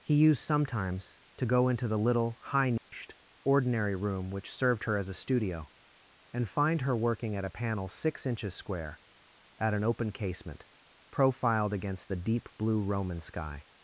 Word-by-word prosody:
He 150 Hz, -, +3 dB
used 155 Hz, -1 st, +7 dB
sometimes 105 Hz, -, -1 dB, 0.2 s
to -, -, 0 dB
go 125 Hz, +1 st, +5 dB
into 125 Hz, -1 st, +1 dB
the 110 Hz, -1 st, 0 dB
little, 115 Hz, +1 st, +2 dB
high 135 Hz, -2 st, +2 dB
niched, 115 Hz, -, -6 dB, 0.3 s
ordinary 125 Hz, -7 st, +3 dB
room 95 Hz, -1 st, -3 dB
which 100 Hz, 0 st, -5 dB
served 125 Hz, -4 st, +2 dB
her 105 Hz, -1 st, +1 dB
as 100 Hz, -1 st, -3 dB
a -, -, -5 dB
studio, 95 Hz, -9 st, -1 dB, 0.6 s
and 120 Hz, -1 st, -1 dB
find 145 Hz, -, +2 dB
her 130 Hz, -2 st, +2 dB
working 115 Hz, -1 st, 0 dB
at 100 Hz, -1 st, -3 dB
a -, -, -3 dB
panel 110 Hz, -3 st, -3 dB
six 155 Hz, +7 st, -1 dB
inches 110 Hz, -6 st, -2 dB
square, 85 Hz, -4 st, -4 dB, 0.6 s
at 110 Hz, -1 st, +1 dB
an 105 Hz, 0 st, +1 dB
open 115 Hz, -1 st, 0 dB
casement, 95 Hz, -3 st, -6 dB, 0.5 s
profiled 115 Hz, -6 st, +3 dB
against 95 Hz, -2 st, -4 dB
the 95 Hz, -, -2 dB
deep 110 Hz, +7 st, -1 dB
blue 110 Hz, 0 st, +1 dB
Roman 95 Hz, -4 st, -2 dB
sky. 75 Hz, -3 st, -6 dB
110 Hz, 170 wpm, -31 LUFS, 95-125 Hz, 0.6 s, used